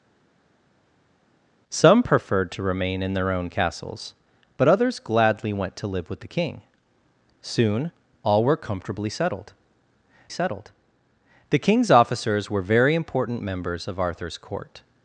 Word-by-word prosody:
Some 245 Hz, -, +7 dB
preferred 100 Hz, -, 0 dB
to -, -, -8 dB
remain 95 Hz, 0 st, -2 dB
in 95 Hz, 0 st, -3 dB
their 95 Hz, 0 st, -1 dB
own 90 Hz, -1 st, -4 dB
castles, 90 Hz, -, -5 dB, 0.4 s
but -, -, +4 dB
others 245 Hz, +5 st, +4 dB
gladly 110 Hz, -1 st, +1 dB
went 95 Hz, -2 st, -5 dB
to 105 Hz, -, -6 dB
live 90 Hz, -4 st, -6 dB
with -, -, -9 dB
the -, -, -16 dB
king. -, -, -4 dB, 0.8 s
Soon 120 Hz, +8 st, -1 dB, 0.3 s
all 105 Hz, 0 st, +3 dB
were 145 Hz, +5 st, +3 dB
comfortably 105 Hz, -, -7 dB
settled -, -, -4 dB, 0.8 s
settled. -, -, -5 dB, 0.8 s
The 150 Hz, -, +4 dB
king's 225 Hz, -, +3 dB
officers 115 Hz, -4 st, +4 dB
were 100 Hz, -2 st, -2 dB
very 120 Hz, -, +4 dB
important 130 Hz, -7 st, -3 dB
members 90 Hz, -3 st, -6 dB
of 100 Hz, -2 st, -8 dB
Arthur's 90 Hz, -2 st, -4 dB
court. -, -, -12 dB
105 Hz, 130 wpm, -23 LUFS, 95-120 Hz, 0.8 s, Some